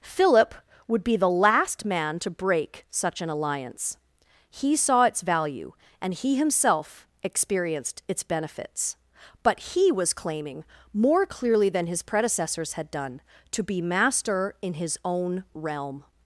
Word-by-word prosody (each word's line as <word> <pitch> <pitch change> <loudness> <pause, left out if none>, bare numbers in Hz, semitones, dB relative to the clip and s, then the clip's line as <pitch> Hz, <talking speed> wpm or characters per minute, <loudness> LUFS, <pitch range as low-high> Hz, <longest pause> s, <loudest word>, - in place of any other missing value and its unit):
Philip 365 - +5 0.3
would 230 -3 0
be 230 - +2
the 190 -4 +3
last 210 - +4
man 170 -5 -2
to 200 - -4
break 175 -2 -2
such 180 0 -2
an 170 - -5
alliance. 145 -5 -4 0.5
He 280 +2 0
saw 260 -4 +6
its 240 - +3
value, 160 -7 -2 0.3
and 185 0 -3
he 265 +9 -1
himself 265 - +2 0.2
experienced 175 - -1
its 190 - -3
benefits. 160 -3 -4 0.5
But - - +3
he 370 +1 +3
was 180 - +2
claiming, 155 -2 -8 0.3
more 285 - +4
clearly 225 - +2
than 185 -3 -2
his 175 0 -2
predecessors 175 -8 -1
had 160 -2 -9
done, 140 -3 -7 0.3
to 220 - -2
be 195 -4 -4
master 195 +1 +1
in 185 -3 -5
his 165 -2 -3
own 180 +1 -3
realm. 145 -3 -7
180 Hz, 145 wpm, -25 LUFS, 155-220 Hz, 0.5 s, saw